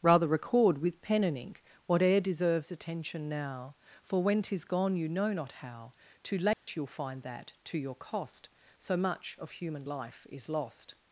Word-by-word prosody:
Rather 170 0 +8
record 175 - +5
with 175 +2 -1
pen 215 -1 +3
and 170 -7 +1
ink 120 - -12 0.2
Whate'er 185 +2 +6
deserves 175 -4 +1
attention 165 -2 -6
now; 140 -2 -6 0.3
For 185 -3 0
when 205 +2 +4
'tis 190 -4 -2
gone 185 +1 +1
you 165 -2 -1
know 200 +5 +1
not 150 -7 -5
how, 120 -1 -13 0.3
Too 195 - -1
late 210 +4 +1
you'll 150 -4 -3
find 130 -1 -7
that, 125 -1 -10
to 165 - -3
your 135 -3 -5
cost, - - -6 0.3
So 185 - 0
much 185 0 -1
of - - -11
human 155 -5 -7
life 135 -4 -8
is 140 0 -11
lost. 155 -2 -4
165 Hz, 180 wpm, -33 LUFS, 145-185 Hz, 0.3 s, Rather